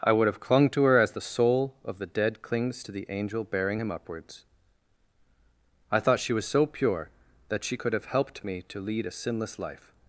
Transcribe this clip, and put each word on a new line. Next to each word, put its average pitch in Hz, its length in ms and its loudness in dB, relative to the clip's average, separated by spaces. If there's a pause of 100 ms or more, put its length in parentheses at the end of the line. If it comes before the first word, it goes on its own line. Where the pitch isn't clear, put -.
I 113 80 4
would 110 160 4
have 101 120 -2
clung 135 320 4
to 139 120 2
her 131 160 6
as 110 120 4
the 98 100 -10
soul 127 540 2 (100)
of 95 140 -8
the 98 80 -6
dead 107 340 0
clings 120 420 -4
to - 80 -12
the 98 180 -8
angel 104 340 -4
bearing 98 380 -2
him 113 120 -4
upwards. - 540 -10 (1500)
I 107 100 2
thought 127 200 4
she - 140 -2
was 110 120 -2
so 147 200 2
pure 98 440 -2 (380)
that 107 160 -4
she 127 140 -6
could 120 180 -4
have 104 120 -4
helped - 380 -4
me 92 200 -6
to - 180 -10
lead 107 240 -4
a 92 60 -6
sinless 110 460 -4
life.' - 380 -10 (140)